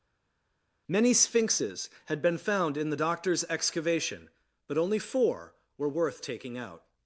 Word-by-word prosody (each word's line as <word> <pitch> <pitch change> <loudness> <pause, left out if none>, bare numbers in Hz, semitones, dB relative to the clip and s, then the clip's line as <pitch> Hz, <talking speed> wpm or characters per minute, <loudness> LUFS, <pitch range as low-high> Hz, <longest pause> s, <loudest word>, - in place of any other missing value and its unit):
Many 225 +9 +4
sphinxes 230 0 +3 0.2
had 155 -2 -4
been 170 -1 +2
found 180 -9 0
in 155 0 -2
the 145 - -2
Doctor's 170 +2 0
excavation, 165 - -1 0.4
but 145 - -4
only 200 +6 +1
four 85 - -1 0.2
were 145 +1 -1
worth 165 +4 -2
taking 125 -2 -8
out. 95 -9 -12
165 Hz, 135 wpm, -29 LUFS, 145-185 Hz, 0.4 s, Many